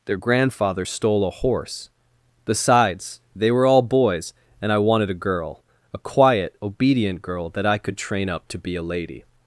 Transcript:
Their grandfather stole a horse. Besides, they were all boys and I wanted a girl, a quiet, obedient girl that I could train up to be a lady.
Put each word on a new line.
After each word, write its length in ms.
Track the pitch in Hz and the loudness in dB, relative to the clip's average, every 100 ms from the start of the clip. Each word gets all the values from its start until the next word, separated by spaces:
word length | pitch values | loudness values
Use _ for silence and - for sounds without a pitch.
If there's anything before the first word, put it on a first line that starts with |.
Their 120 | - 98 | -4 -4
grandfather 680 | 117 123 131 - 101 92 | 0 2 2 0 -2 0
stole 420 | 90 - 110 104 95 | -6 -2 0 2 0
a 60 | |
horse. 580 | - 127 101 - - - _ _ _ _ _ - | -2 -2 -2 -4 -14 -16 _ _ _ _ _ -4
Besides, 760 | 107 - 120 110 90 - - _ 95 | -2 4 4 2 -2 -12 -18 _ -2
they 140 | 110 | 0
were 160 | 123 131 | 2 6
all 160 | 131 | 4
boys 520 | 120 131 120 87 - _ _ _ | 4 2 2 0 -6 _ _ _
and 100 | 104 | 0
I 60 | 107 | 2
wanted 320 | 107 113 101 | 4 2 0
a 140 | 90 | -2
girl, 380 | 98 90 80 71 _ _ _ | -2 -2 -4 -12 _ _ _
a 40 | - | -14
quiet, 580 | - - 131 113 85 _ | -4 4 4 4 -2 _
obedient 600 | 104 101 131 127 101 87 | -10 0 2 2 0 -4
girl 280 | - 90 85 | -8 -8 -6
that 160 | 101 104 | -2 0
I 120 | 104 | 0
could 200 | - 95 | -4 -8
train 320 | - 98 95 | -6 -2 -2
up 180 | 85 _ | -6 _
to 80 | 92 | -10
be 180 | 90 87 | -6 -6
a 80 | |
lady. 440 | 82 87 80 - _ _ | -4 -6 -6 -12 _ _